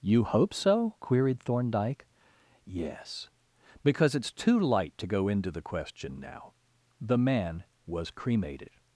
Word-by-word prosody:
"You 115 Hz, +4 st, +5 dB
hope 185 Hz, -, +3 dB
so?" 215 Hz, +3 st, +3 dB
queried 130 Hz, 0 st, +2 dB
Thorndyke. 120 Hz, 0 st, -2 dB, 0.6 s
"Yes. -, -, -8 dB, 0.5 s
Because 145 Hz, +1 st, +4 dB
it's 140 Hz, -, -2 dB
too 230 Hz, +1 st, +3 dB
light 115 Hz, -, +1 dB
to -, -, -7 dB
go 100 Hz, 0 st, 0 dB
into 100 Hz, -2 st, -1 dB
the -, -, -9 dB
question 65 Hz, -, -8 dB
now. 70 Hz, -, -15 dB, 0.5 s
The 125 Hz, +2 st, +1 dB
man 110 Hz, -10 st, +1 dB, 0.2 s
was 85 Hz, -1 st, -6 dB
cremated." 95 Hz, -, -3 dB
120 Hz, 135 wpm, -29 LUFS, 95-135 Hz, 0.6 s, You